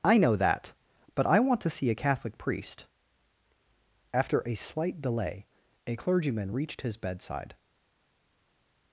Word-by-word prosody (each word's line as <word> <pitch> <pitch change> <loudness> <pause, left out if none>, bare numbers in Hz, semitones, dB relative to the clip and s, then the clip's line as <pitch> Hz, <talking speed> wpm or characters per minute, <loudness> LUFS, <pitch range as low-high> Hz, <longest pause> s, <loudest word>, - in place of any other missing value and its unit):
"I 215 +8 +8
know 165 - +6
that, 95 - +1 0.4
but - - +2
I 200 - +8
want 250 -1 +4
to 165 - +1
see 135 -6 +1
a - - +3
Catholic 120 -3 -1
priest." - - -5 1.3
After - - +3
a 120 - -1
slight 160 +7 -3
delay 115 -6 -2 0.4
a 120 - -3
clergyman 125 - 0
reached 145 +4 -4
his 115 -4 -4
bedside. 90 -3 -6
125 Hz, 135 wpm, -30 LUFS, 110-165 Hz, 1.3 s, I